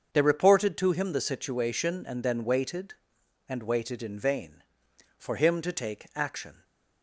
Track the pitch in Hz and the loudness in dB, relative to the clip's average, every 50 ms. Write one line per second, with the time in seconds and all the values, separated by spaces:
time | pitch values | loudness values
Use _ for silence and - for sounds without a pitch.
0 | _ _ _ 147 139 147 143 147 - 196 202 190 202 202 - - 185 185 165 160 | _ _ _ 4 4 4 4 6 8 8 8 8 4 0 -2 0 0 0 2 0
1 | 196 190 151 135 - - 139 - - - 123 127 120 117 113 - - 170 180 185 | -2 -2 -2 -4 -2 -2 -6 -6 -4 -4 -2 -2 -2 -2 -2 -2 -2 -2 -2 -4
2 | - 131 127 123 117 127 120 117 113 113 127 131 131 - - 180 196 196 - _ | -8 -6 -6 -2 -2 -2 -2 0 0 0 0 0 0 -2 -6 -8 -10 -10 -18 _
3 | _ _ _ _ _ _ _ _ _ - 131 123 110 104 120 120 110 - 127 110 | _ _ _ _ _ _ _ _ _ -8 -8 -6 -2 -2 -2 -2 -2 -4 -8 -8
4 | 120 104 101 104 104 135 139 127 87 78 76 80 _ _ _ _ _ _ _ - | -8 -8 -8 -2 -2 -2 -2 -2 -6 -12 -18 -20 _ _ _ _ _ _ _ -20
5 | _ _ _ _ - - 113 107 147 165 170 170 151 175 175 - 127 107 107 - | _ _ _ _ -6 -6 0 2 2 2 2 0 -4 -6 -6 -6 -6 -6 -8 -10
6 | - - _ 147 147 139 - - - 78 69 - _ _ _ _ _ _ _ _ | -14 -12 _ -4 -4 -4 -6 -12 -12 -12 -18 -20 _ _ _ _ _ _ _ _